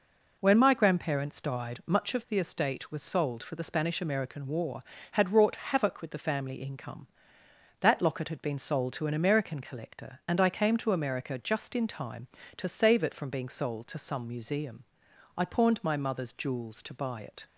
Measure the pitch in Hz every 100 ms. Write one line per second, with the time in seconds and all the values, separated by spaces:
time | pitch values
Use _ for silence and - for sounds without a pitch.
0 | _ _ _ _ 196 214 269 262 202 180
1 | - 143 143 - 151 123 120 123 - 185
2 | - 247 - 202 175 - 143 135 - 151
3 | - 185 143 120 - 160 165 160 160 165
4 | 165 135 131 143 135 160 160 117 - -
5 | - - 190 214 214 - - 269 196 -
6 | 156 147 - 143 131 131 139 135 - -
7 | 123 _ _ _ _ _ _ _ 196 -
8 | 175 - 160 156 151 143 - 139 127 -
9 | 151 151 180 214 208 147 - 120 113 -
10 | - 127 - 175 185 - 214 226 233 180
11 | 143 127 - 131 - - - 240 226 -
12 | 120 113 123 - - - 180 - 220 226
13 | 160 - 139 135 127 - 135 113 - 156
14 | - 135 117 120 113 147 147 113 - _
15 | _ _ - - 180 - 233 226 - 143
16 | 139 131 123 - 139 127 113 110 - 123
17 | 135 117 104 - -